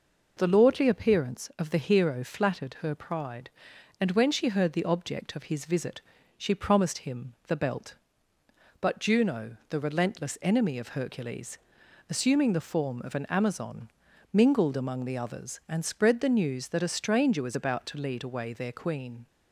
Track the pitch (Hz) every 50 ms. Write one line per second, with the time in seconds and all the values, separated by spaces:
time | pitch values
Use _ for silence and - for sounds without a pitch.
0 | _ _ _ _ _ _ _ - 190 180 185 208 226 262 269 - 285 254 208 -
1 | - 233 208 175 135 123 127 - - - - - 170 156 - 160 131 - 208 196
2 | 180 156 131 123 127 - - - 214 202 180 - - - - - - 156 147 _
3 | - - 170 160 147 127 120 120 135 - _ _ - - - - - _ _ _
4 | 190 185 180 214 240 285 302 - - 262 196 202 185 170 151 175 - 170 170 175
5 | - - 143 - - - - 147 - - 156 143 - 151 170 165 - 127 - -
6 | _ _ _ _ _ _ _ _ - - 202 - - - 202 202 190 165 - -
7 | - 147 123 120 127 127 - _ _ - 170 147 156 131 120 - - - - _
8 | _ _ _ _ _ _ _ _ _ _ _ _ _ _ _ _ - 180 - -
9 | - 208 220 233 233 190 127 113 110 113 117 - _ _ - 147 139 151 147 170
10 | 175 190 233 - - 139 - - - 180 214 254 233 170 131 123 117 - - 147
11 | 127 - - - 123 120 - - 123 - - _ _ _ _ _ - _ - -
12 | _ _ 160 - - 254 277 285 294 240 185 160 - - - 165 147 135 123 120
13 | - 131 - 143 143 - - 190 214 214 - - 113 113 135 - 117 - _ _
14 | _ _ _ _ _ _ - 196 233 269 285 247 175 147 135 135 127 131 127 127
15 | 127 127 131 123 120 120 131 - - 131 - - _ - 160 165 165 - - _
16 | 214 220 240 233 - 269 247 226 175 143 131 127 127 - - 170 - - - -
17 | - - 214 233 285 277 208 151 123 127 - 139 - 139 127 - _ - - 147
18 | 139 139 127 117 - 127 127 123 117 117 117 - 127 123 120 - - 175 156 139
19 | 131 123 117 117 117 _ _ _ _ _